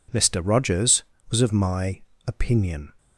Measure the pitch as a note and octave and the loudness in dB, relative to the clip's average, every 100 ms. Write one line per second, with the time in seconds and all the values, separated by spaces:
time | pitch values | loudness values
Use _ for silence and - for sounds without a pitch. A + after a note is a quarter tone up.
0 | - A#2 - F#2 F2 A#2 C3 F2 B2 - | -4 -2 0 0 2 0 2 0 2 0
1 | - _ - A2+ B2 G#2 F#2+ F#2 F#2+ F#2 | -2 _ -6 0 2 2 0 -2 -6 -8
2 | - _ - - - A#2 F#2 D#2 D2 _ | -16 _ -12 -4 0 2 0 -6 -12 _
3 | _ | _